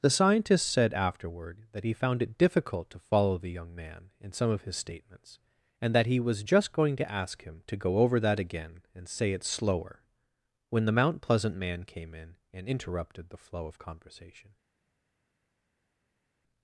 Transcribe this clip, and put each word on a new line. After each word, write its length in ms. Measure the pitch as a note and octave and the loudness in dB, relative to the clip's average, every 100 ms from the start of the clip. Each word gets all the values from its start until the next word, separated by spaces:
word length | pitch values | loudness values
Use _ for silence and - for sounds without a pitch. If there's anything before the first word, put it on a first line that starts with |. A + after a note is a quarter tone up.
The 80 | C#3+ | 2
scientist 580 | - F#3+ G#3+ - F#3 - | 4 4 4 4 2 4
said 280 | - A2+ | 2 2
afterward 720 | - F#2 - E2+ E2+ E2 F#2 A2 | 2 0 -2 -12 -10 -12 -14 -14
that 100 | G#2+ | -6
he 100 | A2+ | -4
found 300 | A2+ C3 B2 | -2 -2 0
it 160 | A#2 - | -2 4
difficult 500 | F3+ F3 - F#2 E2 | 4 4 0 -8 -8
to 80 | F2+ | -16
follow 400 | _ G#2+ G2+ F#2 | _ 4 4 0
the 140 | F2+ | -4
young 240 | F2 F2 | -10 -12
man 340 | E2+ D#2+ E2+ F#2 _ | -14 -14 -16 -20 _
in 120 | G2+ | -16
some 180 | - A#2+ | -2 0
of 140 | G#2 | 0
his 120 | - | -2
statements 640 | - - E2 _ F#2 - - _ _ _ _ | -8 -10 -12 _ -20 -20 -20 _ _ _ _
and 140 | A#2+ | 2
that 140 | A#2 A#2 | 4 4
he 120 | B2+ | 2
was 240 | A#2+ G#2 | 0 -2
just 300 | G#2 G3 G3+ | 4 2 4
going 240 | - D3+ C3+ | 0 0 0
to 140 | - | -4
ask 300 | G#2 F#2 - | -4 -4 -8
him 220 | - D#2+ - | -16 -16 -10
to 80 | G2+ | -4
go 220 | F#2+ F#2+ | 0 4
over 200 | A#2+ A#2+ | 4 4
that 220 | G#2+ G#2 | 2 0
again 420 | F2+ E2 D#2+ E2+ _ F#2 | -2 -6 -10 -16 _ -18
and 140 | F#2 | -14
say 240 | - G#2+ | -2 -2
it 100 | F#2 | -2
slower, 640 | - - G#2 F2+ - - _ _ _ _ _ _ _ | -6 -2 0 -2 -4 -18 _ _ _ _ _ _ _
when 160 | A#2 A2 | 0 2
the 60 | |
Mount 300 | A2+ C#3+ E3 | 4 2 0
Pleasant 340 | - A2+ G#2+ F2+ | 0 2 2 -4
man 280 | F2+ F2 | -6 -6
came 300 | F2+ - E2 | -10 -14 -14
in 240 | D#2+ E2 E2+ _ | -14 -16 -20 _
and 120 | F#2 F#2+ | -14 -6
interrupted 600 | C3 - F2 E2 - E2+ | -6 -4 -6 -6 -12 -16
the 100 | - | -18
flow 280 | - F2 D#2+ | -12 -10 -10
of 120 | - | -12
conversation. 760 | - E2 F2 - F2 - G#2 G#2 _ _ _ _ _ _ _ _ _ _ _ _ _ _ _ _ _ _ _ _ | -16 -16 -18 -20 -20 -20 -20 _ _ _ _ _ _ _ _ _ _ _ _ _ _ _ _ _ _ _ _ _